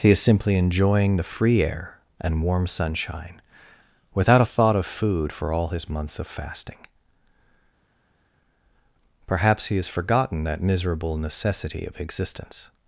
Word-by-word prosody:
He 105 - +7
is 100 -3 +7
simply 105 -3 +5
enjoying 95 +2 +3
the 90 +2 -5
free 115 -1 +3
air - - -5 0.2
and 80 -2 -2
warm 90 +2 0
sunshine 80 -2 -2 0.8
without 115 +6 +6
a 120 - +3
thought 110 -2 +3
of 95 -3 -1
food 90 -9 -2
for 75 +2 -5
all 85 +1 -1
his 85 -1 -4
months 75 0 -5
of - - -7
fasting. - - -10 2.4
Perhaps 105 +4 +2
he 100 - -2
has 90 -2 -1
forgotten 90 -3 -1
that 75 -1 -4
miserable 90 -4 -2
necessity 75 0 -1
of - - -14
existence. - - -4
90 Hz, 140 wpm, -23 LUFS, 80-105 Hz, 2.4 s, He